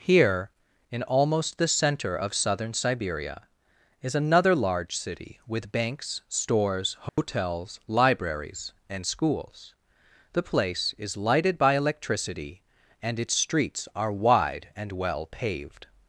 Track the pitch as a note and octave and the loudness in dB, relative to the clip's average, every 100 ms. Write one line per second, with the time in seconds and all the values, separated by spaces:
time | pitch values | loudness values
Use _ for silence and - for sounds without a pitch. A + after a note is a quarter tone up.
0 | - F3+ A#2 F#2 G2 _ _ _ _ A#2+ | 6 6 6 4 -4 _ _ _ _ -6
1 | - C3 D3 D#3 D#3 - E3 - D3 C#3+ | 0 2 4 2 -2 -2 0 2 0 0
2 | G2+ F2 G2+ - G#2+ G2+ A2+ A2+ B2 B2+ | -2 -2 -2 -2 0 0 -2 -2 -2 -2
3 | G2 D#2+ C#2+ - _ _ _ _ _ _ | -2 -4 -6 -10 _ _ _ _ _ _
4 | B2+ D3 D3+ E3 F#3 E3+ G2 F2+ F2 - | -4 -2 4 6 6 4 2 0 -4 -8
5 | - E2+ F2 - - A2+ G#2+ A#2 A#2 C#3 | -8 -10 -12 -18 -6 -6 -4 -4 -4 -6
6 | - - _ - - A2+ G2+ F#2+ F#2+ - | -10 -10 _ -6 0 2 2 0 -4 -6
7 | - - - A2 F#2 E2+ F#2 - - A2 | -4 -4 -2 -4 -2 -4 -8 -14 -2 4
8 | C3 B2 F2 D2+ D2 - - _ _ G2 | 4 4 -2 -6 -8 -12 -16 _ _ -8
9 | F#2 - D#3 G2+ - - - _ _ _ | -6 -2 0 0 -6 -16 -20 _ _ _
10 | _ _ _ - - C#3+ F#2+ F2+ - - | _ _ _ -6 0 0 0 -2 -6 -6
11 | G#2 G2+ G#2+ C#3+ F#3 F3 C3+ C#3 C#3+ D3+ | -10 -2 2 2 2 2 2 4 0 -4
12 | - G#2 - F2 C#2+ F2+ _ _ _ _ | -4 -4 -4 -8 -10 -14 _ _ _ _
13 | A#2 A2+ A#2 - - D#3+ A2+ - - G2 | -6 -4 -2 -2 0 0 0 -4 -10 -4
14 | A2 G2+ A2+ A#2 D2 C#2 - - G#2 F#2 | -4 2 4 6 4 -4 -12 -12 -8 -4
15 | F#2 D2+ D#2+ - A#2 D#2+ C#2+ - - _ | -2 -2 -8 -6 -4 -4 -8 -18 -20 _